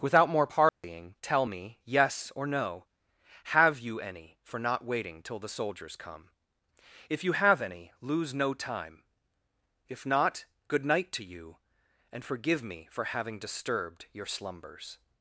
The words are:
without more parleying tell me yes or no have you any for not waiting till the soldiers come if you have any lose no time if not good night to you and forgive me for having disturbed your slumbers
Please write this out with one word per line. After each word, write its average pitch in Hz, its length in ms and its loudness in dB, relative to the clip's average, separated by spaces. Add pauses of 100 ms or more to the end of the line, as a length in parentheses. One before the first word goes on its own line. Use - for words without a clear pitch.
without 160 280 8
more 156 180 4
parleying 87 760 2
tell 135 240 2
me 104 400 -6
yes 135 520 2
or 135 100 -6
no 135 400 -4 (600)
have 156 340 6
you 113 200 -6
any 85 440 -12
for - 160 -8
not 120 260 0
waiting 101 380 -4
till 113 160 -8
the 101 180 -10
soldiers 98 400 -6
come 82 320 -16 (800)
if 156 140 -4
you 175 100 2
have 190 300 4
any 87 380 -10
lose 143 340 -2
no 139 180 0
time 90 500 -8 (880)
if - 160 -12
not 139 400 2 (220)
good 139 180 0
night 165 280 2
to 110 120 -8
you 85 320 -14 (560)
and 123 100 -10
forgive 143 400 0
me 87 280 -10
for 113 140 -4
having 110 340 -6
disturbed 95 760 -6
your 101 140 -10
slumbers 82 720 -10 (220)